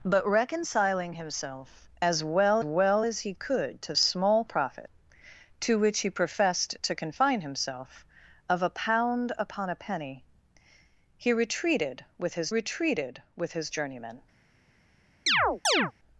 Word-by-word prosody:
But 195 0 +3
reconciling 210 - +1
himself 150 -5 -9
as 175 -2 +2
well 200 +7 +3
well 195 +7 +3
as 225 -2 -2
he 205 - -5
could 255 +8 -3
to 160 - -7
small 200 +9 +4
profit, - - -4 0.7
to 230 -2 +2
which 210 0 +3
he 200 - -1
professed 180 +1 +1
to 180 - 0
confine 240 - +1
himself, 135 -2 -6 0.4
of 180 0 +1
a 180 - +2
pound 240 +5 0
upon 200 -2 -5
a 175 - -4
penny, 150 - -8 0.9
he 240 -1 +2
retreated 235 +6 0
with 175 -2 -3
his 165 -2 -3
retreated 230 +6 -2
with 170 -2 -5
his 160 -2 -5
journeymen. 130 -7 -7
190 Hz, 120 wpm, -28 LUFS, 160-225 Hz, 0.9 s, small